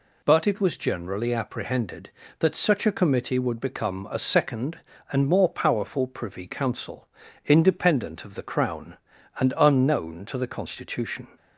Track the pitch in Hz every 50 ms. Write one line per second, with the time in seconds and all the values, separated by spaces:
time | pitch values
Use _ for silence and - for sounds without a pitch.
0 | _ _ _ _ _ - 151 160 - 208 196 - 196 175 - - - 127 98 87
1 | 87 90 98 104 117 120 120 117 104 _ - 117 95 - 127 127 110 90 80 85
2 | 95 - _ - - - - _ - 156 - - - - 208 - - 220 208 -
3 | 190 156 135 123 123 - 127 127 127 123 117 117 - 131 - - 113 92 92 95
4 | 98 - - - - - - 180 - - 120 110 117 151 170 - _ _ - -
5 | _ - - 139 139 139 170 196 196 - - - - 160 123 107 98 - - -
6 | 131 127 _ - 123 101 - 92 90 90 - - 139 127 120 - - - 80 -
7 | _ _ _ - - - - - _ - 147 160 160 180 180 - - 180 160 123
8 | 104 82 80 - - 101 101 - - - - 156 135 101 80 78 76 82 - _
9 | _ _ _ - _ _ _ - 131 131 127 - 151 151 143 131 127 143 151 104
10 | 82 82 82 85 98 - - 127 127 123 - - 92 - - - 92 - - -
11 | 117 - - - - - - _ _ _ _